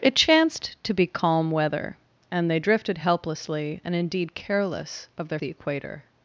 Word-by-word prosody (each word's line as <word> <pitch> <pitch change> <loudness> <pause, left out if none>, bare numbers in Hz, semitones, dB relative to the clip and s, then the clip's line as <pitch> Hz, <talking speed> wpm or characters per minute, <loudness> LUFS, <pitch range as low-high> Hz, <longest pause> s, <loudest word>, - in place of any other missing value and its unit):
It 265 - +5
chanced 320 -1 +5
to 220 - -1
be 185 -1 +5
calm 160 -2 +1
weather, 155 -2 -1 0.3
and 175 -2 0
they 160 0 +2
drifted 210 +1 +2
helplessly 160 -2 -2
and 175 - -3
indeed 175 0 -2
careless 200 -6 -3
of 170 - -8
their 155 - -4
the 145 -3 -5
Equator. 145 0 -7
170 Hz, 165 wpm, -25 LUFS, 155-185 Hz, 0.3 s, It